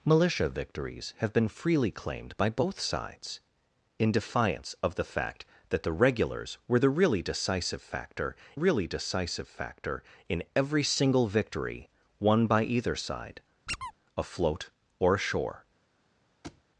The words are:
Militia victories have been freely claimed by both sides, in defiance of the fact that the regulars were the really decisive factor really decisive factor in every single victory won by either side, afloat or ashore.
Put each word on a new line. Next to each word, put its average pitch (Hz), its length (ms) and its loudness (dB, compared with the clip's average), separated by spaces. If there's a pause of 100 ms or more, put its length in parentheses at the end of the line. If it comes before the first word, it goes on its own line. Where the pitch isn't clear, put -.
Militia 160 460 4
victories 65 680 -8
have 110 140 -2
been 113 160 4
freely 139 440 0
claimed 62 440 -10
by 101 140 2
both 175 300 -2
sides, - 600 -8 (600)
in 110 120 4
defiance 104 680 -2
of 85 140 -2
the - 80 -2
fact - 420 -6 (240)
that 87 140 -2
the 87 80 0
regulars 82 680 0 (100)
were 120 120 4
the 135 100 6
really 139 320 2
decisive - 640 -4
factor 67 520 -8 (180)
really 143 320 0
decisive - 640 -4
factor 65 520 -8 (280)
in 87 120 0 (140)
every 143 260 2
single 131 440 4
victory 69 640 -2 (300)
won 107 260 6
by 110 180 4
either 113 320 -2
side, - 460 -10 (760)
afloat - 500 -2 (320)
or 92 140 6
ashore. 69 500 -4 (1160)